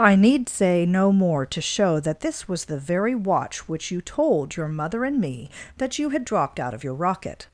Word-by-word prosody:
I 205 -3 +9
need 240 +6 +6
say 175 -3 +3
no 190 +2 +4
more 175 -8 +3
to 165 +5 -5
show 175 -2 +2
that 155 0 -3
this 315 -3 -5
was 175 -4 -4
the 150 - -6
very 180 - 0
watch 195 -6 -1
which 160 +1 -6
you 180 - -3
told 180 - 0
your 160 -2 -4
mother 155 +10 -3
and 270 +1 0
me 135 - -4 0.3
that 260 0 -2
you 295 -1 -1
had 310 -2 -1
dropped 205 - -1
out 125 -2 -4
of 110 - -13
your 130 -2 -6
rocket." 185 +5 -3
185 Hz, 225 wpm, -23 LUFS, 155-230 Hz, 0.3 s, I